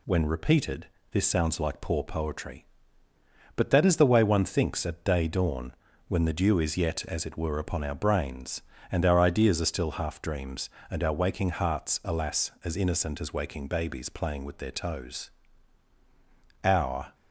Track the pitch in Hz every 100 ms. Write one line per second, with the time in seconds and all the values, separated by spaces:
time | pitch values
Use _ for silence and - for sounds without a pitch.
0 | - 90 78 80 - 156 - 67 - _
1 | _ 104 - 92 82 - 76 - - 78
2 | - 80 78 73 69 65 _ _ _ _
3 | _ _ _ _ - - 110 139 185 165
4 | 139 120 104 101 92 - 78 - 87 82
5 | - 87 82 92 90 67 62 - _ _
6 | _ 87 82 80 98 95 78 87 82 -
7 | - 82 - - 82 73 - 85 73 71
8 | 104 101 71 64 64 - - - - 90
9 | 90 87 90 90 110 82 85 - 80 -
10 | 78 - 80 71 67 67 - - - 82
11 | 80 78 90 - 95 - 87 76 - -
12 | 98 82 76 - - _ 87 82 92 85
13 | 80 73 76 73 73 73 69 85 82 65
14 | - - 80 71 69 - 67 - 87 73
15 | 64 - - _ _ - _ _ _ _
16 | _ _ _ _ _ _ 98 92 67 65
17 | - _ _